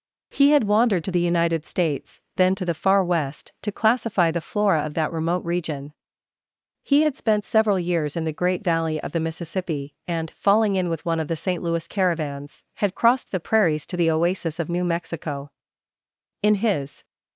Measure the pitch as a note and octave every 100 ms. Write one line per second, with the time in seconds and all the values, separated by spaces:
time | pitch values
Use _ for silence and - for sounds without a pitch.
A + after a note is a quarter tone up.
0 | _ _ _ - C#4+ D4 G3+ G#3 A#3+ F3+
1 | E3+ F3 F3 F3 E3 E3 - - E3+ C#3+
2 | - - _ - F#3 F#3+ F3 E3 F#3+ G3
3 | F3 E3+ C#3 - - _ - - A3 B3
4 | - - E3 D#3+ - G#3 G#3 D#3+ D#3 D#3
5 | D3+ E3 D#3+ F3 E3+ F3 E3 C#3+ C#3+ _
6 | _ _ _ _ _ _ _ _ - C#4+
7 | D#4 - - G#3+ - A3 A3 F#3+ F3 F3
8 | D3+ E3+ D#3+ D3+ F3+ F#3 - E3 D#3+ D#3
9 | D3 E3 D#3+ - E3 F#3+ F3+ D3 C#3 _
10 | - E3+ E3 _ - G#3+ G#3+ F#3+ F3 E3
11 | F3 E3 D3+ E3 - F3+ E3+ E3 - G3+
12 | F#3 D#3+ D3 C#3 C#3+ - _ - G3+ -
13 | A#3 B3+ - F3 - A3 F3+ D3+ - F3
14 | E3 D#3+ E3+ F#3+ E3 D3+ D#3+ F3 F3+ E3+
15 | - E3+ E3 C#3+ C#3+ _ _ _ _ _
16 | _ _ _ _ G#3+ G3+ A3 D#3 C#3 -
17 | _ _ _